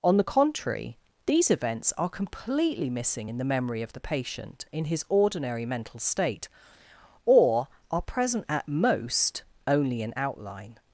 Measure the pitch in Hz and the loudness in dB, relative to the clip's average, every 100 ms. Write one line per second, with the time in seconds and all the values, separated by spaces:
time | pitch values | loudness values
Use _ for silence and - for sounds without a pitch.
0 | 175 202 190 269 294 - - 107 117 - | 6 4 4 4 4 2 -4 -4 -8 -12
1 | _ _ - 311 349 180 120 113 - - | _ _ 2 2 4 2 0 -2 -4 -2
2 | 175 - 196 - - 277 330 175 131 123 | -4 -4 -8 -6 -4 0 0 0 -2 -2
3 | 117 - 110 120 131 135 123 113 113 - | -4 -6 -6 -4 0 0 0 -4 -6 -10
4 | - 147 123 - 104 - - 151 156 165 | -4 -4 -4 -10 -12 -14 -10 -6 -2 -4
5 | - 202 202 180 131 117 117 123 110 117 | 2 4 4 2 -4 -4 -4 -4 -6 -8
6 | - - 165 104 - _ - - - - | -6 0 -2 -2 -12 _ -20 -20 -20 -20
7 | - _ - 254 135 113 139 - _ 170 | -20 _ 6 8 8 4 -2 -12 _ -4
8 | - - 247 233 - 151 - 147 240 143 | -2 -2 -2 -2 -2 -4 -2 0 2 2
9 | 120 - - - - _ - 143 135 120 | -2 -2 -2 -4 -16 _ 0 2 2 -2
10 | 110 127 139 - 101 98 101 113 _ | -4 -4 -4 -6 -12 -12 -14 -20 _